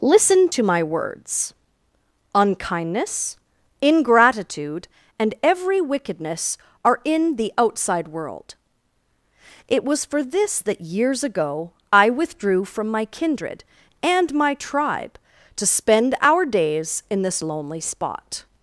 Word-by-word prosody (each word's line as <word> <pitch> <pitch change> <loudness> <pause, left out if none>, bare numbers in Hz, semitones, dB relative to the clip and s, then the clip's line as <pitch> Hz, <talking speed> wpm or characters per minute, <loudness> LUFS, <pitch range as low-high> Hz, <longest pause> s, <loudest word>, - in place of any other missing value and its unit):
Listen 375 - +7
to 255 -8 -1
my 175 -4 +2
words. 165 0 -3 0.8
Unkindness, 195 - -1 0.4
ingratitude, 230 - +3 0.3
and 220 0 0
every 370 +4 +2
wickedness 190 - -4 0.3
are 240 +1 +4
in 320 +1 +1
the 225 -4 -3
outside 195 -7 0
world. 160 -1 -11 1.1
It - - +1
was 290 +1 -1
for 295 +1 -2
this 385 - -1
that 205 -2 -4
years 235 - -1
ago 165 - -4 0.2
I 205 +1 +8
withdrew 205 - -1
from 215 +2 -6
my 220 0 -2
kindred 280 +7 -5 0.4
and 355 -3 +2
my 295 -1 +2
tribe 285 +2 -4 0.4
to 205 - -1
spend 225 +6 +4
our 315 +7 +5
days 160 - -1
in 195 -2 -1
this 185 -2 -2
lonely 155 0 -7
spot. - - -6
220 Hz, 120 wpm, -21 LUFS, 175-290 Hz, 1.1 s, I